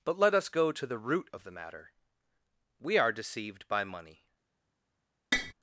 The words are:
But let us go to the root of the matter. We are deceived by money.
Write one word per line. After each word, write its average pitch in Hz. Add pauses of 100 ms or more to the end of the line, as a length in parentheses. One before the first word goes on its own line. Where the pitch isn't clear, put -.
But 170
let 202
us 190
go 160
to 147
the 120
root 127
of 95
the 92
matter. 82 (880)
We 196
are 117
deceived 107
by 104
money. 85 (1300)